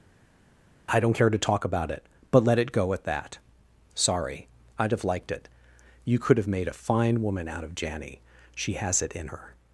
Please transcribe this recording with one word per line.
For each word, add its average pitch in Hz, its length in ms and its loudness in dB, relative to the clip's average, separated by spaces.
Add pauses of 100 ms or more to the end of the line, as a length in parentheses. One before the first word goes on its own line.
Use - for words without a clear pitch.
(920)
"I 117 80 4
don't 113 140 2
care 113 180 4
to 107 80 2
talk - 280 0
about 87 260 -2
it - 140 -10 (260)
but 120 140 8
let 117 140 4
it 120 120 -2
go 95 220 0
at 87 100 -6
that." - 360 -6 (540)
"Sorry. 76 540 -2 (320)
I'd 110 120 2
have 113 120 -2
liked 90 280 -2
it. - 180 -8 (560)
You 120 120 2
could 120 200 4
have 98 100 0
made 92 220 -2
a - 140 -10
fine 117 400 2
woman 95 260 -2
out 80 160 -8
of 82 100 -12
Janny. 78 460 -8 (340)
She - 200 -6
has 92 280 -2
it 78 80 -6
in 82 160 -12
her." - 280 -16 (180)